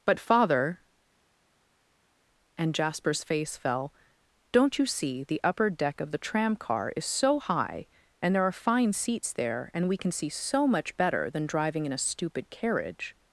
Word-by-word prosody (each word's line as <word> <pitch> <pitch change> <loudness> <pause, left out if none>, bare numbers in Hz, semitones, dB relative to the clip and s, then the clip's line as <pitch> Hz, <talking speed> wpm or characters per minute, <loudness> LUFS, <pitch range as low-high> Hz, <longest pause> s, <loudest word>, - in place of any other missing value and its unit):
"But, 200 -2 +3
father," 185 - +4 1.8
and 160 -2 -1
Jasper's 155 -1 0
face 155 -2 -2
fell, 130 +4 -3 0.6
"don't 265 +4 +5
you 285 - +3
see 135 - -2
the 155 +2 -3
upper 215 +4 +2
deck 150 -4 -3
of 150 - -5
the 150 - -2
tram 220 +5 0
car - - -3
is - - -3
so 280 +2 +3
high 290 - -2 0.4
and 175 +2 +3
there 190 0 +4
are 185 - -5
fine 235 -1 +4
seats 230 +2 -1
there, 120 +1 -4
and 175 +2 0
we 195 - +1
can 180 -1 -3
see 155 - -3
so 275 - 0
much 240 - +1
better 180 -1 +1
than 155 -1 -3
driving 155 0 -1
in 135 - -3
a 130 - -5
stupid 155 -1 -2
carriage?" 230 -1 -4
175 Hz, 170 wpm, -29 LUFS, 150-220 Hz, 1.8 s, don't